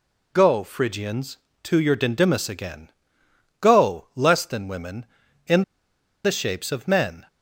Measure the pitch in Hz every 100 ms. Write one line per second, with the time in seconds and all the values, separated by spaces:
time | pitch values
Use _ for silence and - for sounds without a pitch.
0 | _ _ _ 185 190 113 95 - 123 101
1 | 104 117 135 - _ _ - 165 151 135
2 | 123 113 185 131 - 95 95 - 80 _
3 | _ _ _ _ _ _ 208 226 120 82
4 | _ - 143 170 - 117 95 92 87 104
5 | - _ _ _ - 175 196 _ _ _
6 | _ _ 202 - 117 92 - 92 - 190
7 | 104 82 _ _